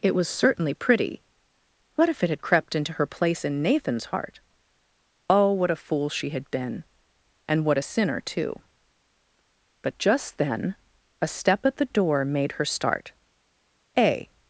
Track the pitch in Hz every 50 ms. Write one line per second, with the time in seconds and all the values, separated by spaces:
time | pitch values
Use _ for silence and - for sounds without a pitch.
0 | - 196 - 180 175 - - - - 262 - - 165 147 - _ - - 240 202
1 | 117 71 - - _ _ _ _ _ _ _ _ _ _ _ _ _ _ _ -
2 | 330 339 302 - 190 165 160 - - - 180 160 - _ - 156 147 - 160 -
3 | 151 - - - 175 170 170 - - 147 143 143 147 180 277 311 - - 120 117
4 | - - - 95 - - _ - _ _ _ _ _ _ _ _ _ _ _ _
5 | _ _ _ _ _ - 190 202 202 196 202 190 180 175 165 - - - 160 147
6 | 143 147 - - - 147 151 131 139 _ - 131 127 123 117 - - _ _ _
7 | _ _ _ _ _ _ _ _ _ - 156 160 156 151 143 135 147 - - 233
8 | 214 156 117 - - - - 170 156 - - - _ _ _ _ _ _ _ _
9 | _ _ _ _ _ _ _ _ _ _ _ _ _ _ _ _ - 135 - -
10 | - - 233 285 - - - - 147 147 117 - - 180 196 _ _ _ _ _
11 | _ _ _ _ 165 156 - - - 196 185 - - 269 - - 285 - - 214
12 | 190 165 147 139 135 139 143 143 139 143 - - 151 - - - - 120 - -
13 | - - _ _ _ _ _ _ _ _ _ _ _ _ _ _ _ _ _ 254
14 | 226 165 101 - - _ _ _ _